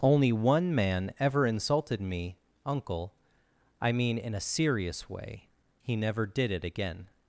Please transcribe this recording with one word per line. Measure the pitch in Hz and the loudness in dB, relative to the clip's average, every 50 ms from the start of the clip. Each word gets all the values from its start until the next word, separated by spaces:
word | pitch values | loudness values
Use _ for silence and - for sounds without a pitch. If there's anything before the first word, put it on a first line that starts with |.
"Only | 135 135 147 143 135 123 | 6 6 6 6 6 4
one | 117 110 110 123 143 160 180 180 165 | 4 4 4 4 4 4 2 2 2
man | 127 98 95 92 92 95 98 - - | 2 2 2 2 0 -2 -4 -4 -2
ever | 135 143 135 143 139 | -2 0 2 2 2
insulted | 117 113 107 - - 143 151 147 - 123 101 | 2 0 -2 0 0 0 0 0 -2 -4 -4
me, | 98 95 90 87 87 90 90 _ _ _ _ _ _ | -2 -4 -4 -4 -4 -6 -10 _ _ _ _ _ _
Uncle, | 143 143 139 - - 87 82 87 98 _ _ _ _ _ _ _ _ _ _ _ _ _ _ | -4 -4 -4 -4 -4 -6 -6 -6 -8 _ _ _ _ _ _ _ _ _ _ _ _ _ _
I | 117 120 | -2 0
mean | 120 123 123 120 113 117 | 0 2 0 0 0 -2
in | - 120 107 | -4 -4 -6
a | 98 | -6
serious | - - - - 160 151 131 107 92 87 80 - - - | -6 -4 -2 0 2 2 2 0 0 -4 -4 -8 -10 -10
way, | 95 92 - - 104 - - _ _ _ _ _ _ _ | -10 -10 -10 -12 -12 -14 -16 _ _ _ _ _ _ _
he | _ - 120 | _ -4 -2
never | 107 107 110 104 113 110 | 0 0 -2 0 -2 -4
did | 101 - 135 131 110 | -2 -2 -2 0 0
it | 95 87 82 | -2 -2 -4
again." | 87 - - 98 90 87 90 90 - _ _ _ | -6 -6 -4 -6 -4 -6 -8 -14 -20 _ _ _